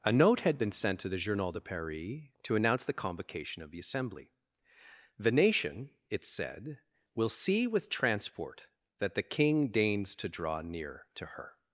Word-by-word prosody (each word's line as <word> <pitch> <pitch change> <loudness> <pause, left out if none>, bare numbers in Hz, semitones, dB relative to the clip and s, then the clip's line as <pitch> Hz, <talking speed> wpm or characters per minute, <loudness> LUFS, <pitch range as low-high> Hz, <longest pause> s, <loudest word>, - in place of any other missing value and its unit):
A 105 - +4
note 200 - +8
had 165 -5 +2
been 110 -5 0
sent 95 0 0
to 95 - -4
the 95 - -2
Journal 100 0 -1
de - - -8
Paris 85 - -7 0.2
to 115 - 0
announce 115 +3 +3
the - - -1
convocation 85 -2 -7
of 80 - -14
the 85 - -13
Assembly. 125 +2 -4 0.9
"The 115 +2 +3
nation," 145 - +4 0.2
it - - -4
said, 150 -4 -6 0.3
"will 115 -1 +1
see 210 - +2
with 210 -5 0
transport 105 -3 -1 0.3
that - - -2
the - - +1
king 150 -1 +3
deigns 105 -3 +2
to - - -4
draw 80 -1 -4
near 85 -2 -9
to - - -7
her." - - -14
105 Hz, 175 wpm, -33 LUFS, 90-140 Hz, 0.9 s, note